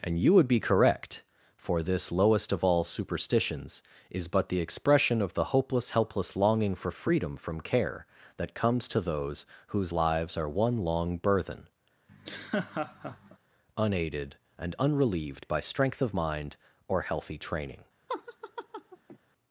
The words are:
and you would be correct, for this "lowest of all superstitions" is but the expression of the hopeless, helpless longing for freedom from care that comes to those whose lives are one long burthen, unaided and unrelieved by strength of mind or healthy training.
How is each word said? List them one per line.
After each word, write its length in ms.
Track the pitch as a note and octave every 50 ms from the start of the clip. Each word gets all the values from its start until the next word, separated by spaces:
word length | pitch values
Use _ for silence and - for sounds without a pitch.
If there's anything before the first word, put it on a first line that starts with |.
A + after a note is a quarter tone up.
| -
and 160 | F2+ E2+ E2+
you 140 | F#2+ D3 G3
would 140 | F#3+ D3
be 120 | B2 B2+ A2+
correct, 640 | - - G2+ F#2 A#2+ B2 - - - - - - _ _ _ _ _ _ _
for 280 | _ - - F2 E2 D#2+
this 280 | E2+ F#2 F2+ - -
"lowest 400 | F2 F2+ G2 A2 A2 G2+ - -
of 120 | G2 F2 -
all 200 | F#2 F2 E2+ E2
superstitions" 1000 | - - - G2 - F2 E2 - - B2 A2+ - - E2 C#2 C#2+ - - - _ - - - _ _
is 180 | - F#2 E2+
but 220 | E2+ - G2 F#2 -
the 100 | F#2 F2+
expression 640 | E2+ - - - _ C#3+ D3 C3+ - - A#2+ A2+
of 140 | G#2 F#2 -
the 180 | F2 D#2+ - -
hopeless, 380 | C3+ C3 - C3 B2 - -
helpless 480 | - A#2 A2 - - G#2 F2+ - -
longing 360 | F#2+ G2 G#2+ A2 A2 A2 G2+ F#2
for 180 | - - F2+
freedom 440 | - - - - F3 D#3+ - D2 C#2+
from 240 | - - - D#2+ D#2+
care 460 | - - - B2 G2+ C#2 - - - _ _ - - - _
that 160 | - F2 E2 _
comes 340 | - - A#2 B2 B2 -
to 140 | - - A#2
those 440 | E2+ E2+ D#2 D2 C#2+ C#2+ D2 - - _ - - _
whose 260 | _ - G#2 F#2+ E2+
lives 460 | E2+ E2+ E2 E2 D#2+ D#2+ E2 E2 -
are 120 | E2+ D#2 D2
one 280 | D2 F#2 A2 A#2+ B2
long 400 | A#2 F#2 E2 E2 E2+ E2+ F2 F2
burthen, 500 | E2+ - G2+ G2+ F#2+ D#2+ - - - - - _ _ _ _ _ _ _ _ - - - - - - - - - G3+ - - - D#3+ D3+ - - - - C#3 B2 - - - - _ _ _ _ _ _ _ _
unaided 580 | - A2 G#2+ G2+ F2+ E2+ D#2 C#2+ D2 C#2+ C#2 - _ _ _ _
and 180 | - F2 F2 E2+ -
unrelieved 680 | B2+ D3 D3+ C#3 C#3 A#2 F#2 E2 D#2 C#2+ C2+ - -
by 120 | _ - D2+
strength 420 | - - - - C3+ C3+ - -
of 140 | C#3 A2 G2
mind 420 | F#2 E2 D#2 D2+ D2+ D2 D2 - _ _ _ _ _ _
or 140 | - F#2+ F2
healthy 360 | - - D#2+ D2+ - - D#2+
training. 460 | D2 - - F2 D#2 D2 C2+ D#2+ - - _ _ _ _ _ B4+ - - A#4+ - _ - - _ - - _ - G#4 _ _ F#4 _ _ _ - _ _ _ _ _ _ _